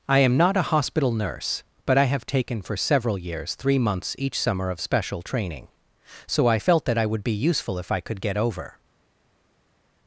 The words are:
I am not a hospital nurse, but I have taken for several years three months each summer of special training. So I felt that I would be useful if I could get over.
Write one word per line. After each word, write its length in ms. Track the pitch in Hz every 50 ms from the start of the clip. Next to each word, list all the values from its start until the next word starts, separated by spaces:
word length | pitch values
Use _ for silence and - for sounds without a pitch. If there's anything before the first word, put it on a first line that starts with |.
| _ -
I 100 | 135 139
am 160 | 135 127 123
not 220 | 139 170 185 190
a 160 | 196 165 - 165
hospital 380 | 151 - - _ 160 143 123
nurse, 520 | 117 110 107 87 60 64 - - - - - _ _ _ _
but 120 | - 131
I 80 | 135 143
have 200 | 123 139 135 -
taken 360 | - - 135 123 - 123 110
for 140 | - - 107
several 420 | - - - 151 135 113 120 104
years 360 | 95 87 87 82 80 80 - -
three 220 | - - 139 139
months 380 | 135 120 104 95 95 - - -
each 220 | - 139 135 - -
summer 300 | - 120 98 92 95 92
of 120 | 90 -
special 400 | - - - 113 95 - 101 85
training. 460 | - - - 120 101 90 76 - - - _ _ _ _ _ _ _ - - - -
So 200 | - - - 131
I 120 | 120 113
felt 280 | 107 - - 175 165 _
that 120 | - 117
I 80 | 113 110
would 180 | 107 110 107 98
be 240 | 120 110 104 117
useful 300 | 165 165 - - - 98
if 140 | 90 87 -
I 80 | 104 92
could 220 | - - 113 98
get 160 | - 101 92
over. 420 | 104 113 120 92 92 76 - - _ _ _ _ _ _ _ _ _ _ _ _ _ _ _ _ _ _ _ _ _ _ _ _ _ _